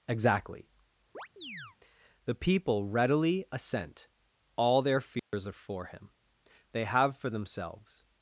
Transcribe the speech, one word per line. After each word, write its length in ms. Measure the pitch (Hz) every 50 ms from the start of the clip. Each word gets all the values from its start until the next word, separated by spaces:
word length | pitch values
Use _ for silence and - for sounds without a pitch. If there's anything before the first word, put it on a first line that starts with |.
| _
Exactly. 600 | - 120 113 107 117 101 101 - - 92 87 - _ _ _ _ _ _ _ _ _ _ - - - _ 392 330 - - 165 - 1077 - _ - _ _ _ _ _ _ _ _
The 100 | - 120
people 500 | _ - 175 185 190 - 143 113 101 101
readily 580 | 101 104 117 123 127 143 151 160 165 185 190 185 _
assent; 540 | - 143 - - - 110 87 73 - - - _ _ _ _ _ _ _ _ _ _
all 240 | - 120 120 127 135
their 200 | 131 139 135 135
fears 460 | - - - 123 _ _ - 101 92
are 60 | 101
for 320 | 95 - - - 101 92 90
him, 240 | - - - - - _ _ _ _ _ _ _ _ - _ _ _
they 140 | - 113 113
have 320 | 98 110 127 135 139 135
for 120 | - - 127
themselves. 760 | 110 107 104 - - 107 90 82 85 101 107 - - - _ _ _ _